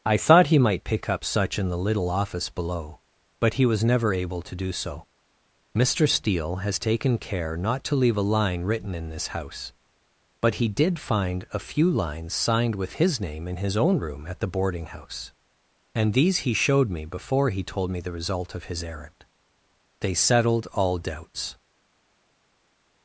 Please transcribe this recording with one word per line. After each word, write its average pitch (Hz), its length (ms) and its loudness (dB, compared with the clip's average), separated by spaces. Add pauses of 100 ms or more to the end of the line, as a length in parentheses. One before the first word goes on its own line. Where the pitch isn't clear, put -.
I 107 140 4
thought 170 300 8
he 151 100 4
might 110 260 4
pick - 240 -2
up 95 160 -2
such - 360 0
in 95 100 0
the 87 80 -2
little 95 320 0
office 90 400 -2
below, 85 520 -6 (380)
but 113 160 4
he 131 120 4
was 110 160 2
never 117 300 4
able 90 280 -2
to - 140 -12
do 92 160 -4
so 82 340 -8 (720)
Mister 131 320 2
Steele 87 500 -2
has 95 220 -4
taken 113 400 0
care 82 360 -4
not 107 280 -2
to - 120 -2
leave 123 220 4
a 101 100 2
line 101 360 2
written 101 320 -2
in 82 140 -6
this 78 180 -6
house - 460 -8 (680)
but 117 160 2
he 117 140 0
did 156 300 2
find 92 520 0
a 101 80 -4
few 165 300 2
lines 82 440 -2
signed 117 420 0
with 95 180 -4
his 160 260 0
name 80 260 -6
in 90 120 -4
his 95 180 0
own 151 240 4
room 76 260 -6
at 90 140 -8
the 107 80 0
boarding 90 380 0
house, - 480 -14 (600)
and 107 200 2
these 151 360 2
he 117 40 0
showed 139 360 2
me 80 140 -4
before 131 460 -2
he 95 120 -2
told 92 300 -2
me 90 80 -2
the 87 120 -6
result 87 440 -4
of 87 100 -8
his 85 160 -6
errand. 80 440 -12 (720)
They 95 140 -2
settled 117 540 2
all 92 300 0
doubts. 82 600 -8 (1500)